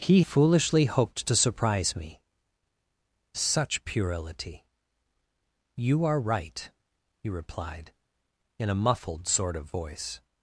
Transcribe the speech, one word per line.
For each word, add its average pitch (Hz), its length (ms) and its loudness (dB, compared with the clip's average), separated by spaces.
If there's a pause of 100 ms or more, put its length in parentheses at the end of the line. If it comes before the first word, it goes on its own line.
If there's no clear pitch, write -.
He 180 220 8
foolishly 156 600 4
hoped - 400 0
to 117 100 2
surprise 104 580 0
me 80 280 -12 (1120)
such - 500 -2
puerility! 85 800 -6 (1120)
"You 139 300 2
are 151 120 2
right," 107 520 -4 (480)
he - 100 -8
replied, 80 640 -8 (680)
in 107 120 -2
a 98 40 2
muffled 98 540 -2
sort 87 280 -2
of 76 100 -8
voice. - 560 -10 (220)